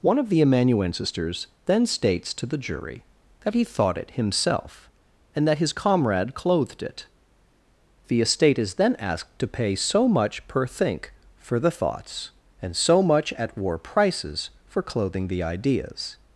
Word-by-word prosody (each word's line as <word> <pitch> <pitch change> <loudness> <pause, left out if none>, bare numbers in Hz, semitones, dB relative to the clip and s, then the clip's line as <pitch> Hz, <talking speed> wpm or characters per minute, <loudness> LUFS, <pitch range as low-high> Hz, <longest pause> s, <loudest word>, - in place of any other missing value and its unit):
One - - +4
of 285 -6 0
the 165 -4 +4
amanuensisters 100 - +2 0.2
then 210 +6 +4
states 230 - 0
to - - -6
the - - -4
jury - - -9 0.4
that 210 -2 -2
he 240 0 +3
thought - - 0
it - - -9
himself, 105 -6 -1 0.5
and 150 0 +2
that 155 0 +3
his 165 -2 +1
comrade 130 - +1
clothed 175 -8 0
it. - - -10 1.0
The 120 - +2
estate 135 +4 +5
is 100 -5 -2
then - - +3
asked - - -7
to - - -1
pay 105 -5 -2
so 205 - +3
much 220 -7 +1
per 130 -1 -1
think 130 - -3 0.2
for 120 - -3
the 170 - +3
thoughts 170 - -5 0.3
and 90 -2 -8
so 175 +3 +6
much 150 -3 +3
at 115 0 -6
war 95 -5 -3
prices 185 - 0
for - - -3
clothing 95 -1 -3
the 90 0 -3
ideas. 95 +11 -3
130 Hz, 160 wpm, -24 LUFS, -, 1.0 s, so